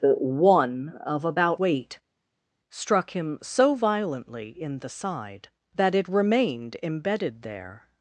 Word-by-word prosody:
One, 135 0 +3
of 150 +1 -3
about' 170 +1 +2
weight, 165 -9 -1 0.7
struck 190 -4 0
him 155 -5 -5
so 265 +3 +3
violently 160 - -3
in 140 +3 -9
the 130 - -11
side 125 - -9 0.3
that 190 -1 +2
it 195 -2 +1
remained 200 - +1
embedded 165 - -4
there. 95 -4 -13
160 Hz, 120 wpm, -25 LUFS, 130-195 Hz, 0.7 s, One